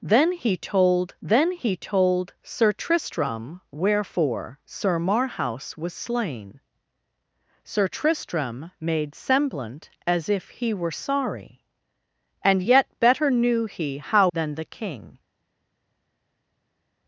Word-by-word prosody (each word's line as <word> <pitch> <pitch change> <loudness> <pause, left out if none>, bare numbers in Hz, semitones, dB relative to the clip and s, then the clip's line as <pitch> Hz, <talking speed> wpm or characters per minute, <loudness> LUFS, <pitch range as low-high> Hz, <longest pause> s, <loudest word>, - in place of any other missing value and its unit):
Then 280 - +5
he 240 - -1
told 180 -2 +2
then 285 - +4
he 235 - -2
told 185 -1 +1
Sir 220 -3 +2
Tristram 160 - -2
wherefore 165 - -1
Sir 180 -4 -1
Marhaus 175 - -2
was 170 +2 -5
slain. 155 - -5 1.0
Sir 200 -3 0
Tristram 165 - -2
made 160 -3 -2
semblant 155 - -1 0.2
as 175 -1 +1
if 200 -3 -1
he 235 -2 -3
were 170 -5 -3
sorry, 275 -2 -4 0.8
and 195 -2 +4
yet 255 +7 +6
better 265 +4 +5
knew 240 -2 +2
he 150 -9 -5
how 190 +3 +4
than 160 -3 -2
the 160 +1 -6
king. 160 - -9
185 Hz, 110 wpm, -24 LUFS, 160-235 Hz, 1.0 s, yet